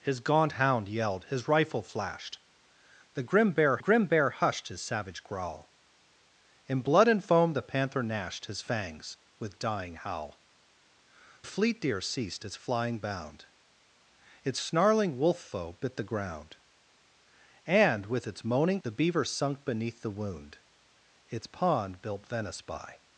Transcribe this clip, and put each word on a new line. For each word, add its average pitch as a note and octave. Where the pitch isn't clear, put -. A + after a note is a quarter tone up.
His C3
gaunt D3+
hound B2
yelled, G#2
his B2+
rifle D3+
flashed, -
The C#3+
grim G3
bear C#3+
grim G#3+
bear C#3+
hushed -
his F#2
savage G2
growl; F2
In C3
blood E3
and A3
foam E3+
the C#3
panther C3+
gnashed G#2+
His G#2
fangs, F2+
with G#2+
dying G2
howl; D#2+
Fleet A3+
deer G#2+
ceased -
its G2+
flying A#2
bound, F2
Its B2+
snarling F#3+
wolf E3+
foe F2
bit -
the B2
ground, F#2
And, D3+
with A#2+
its G2+
moaning D3+
The A#2+
beaver D#3
sunk C#3+
beneath A#2
the A2
wound F#2+
Its -
pond A2
built G2+
Venice A2
by. -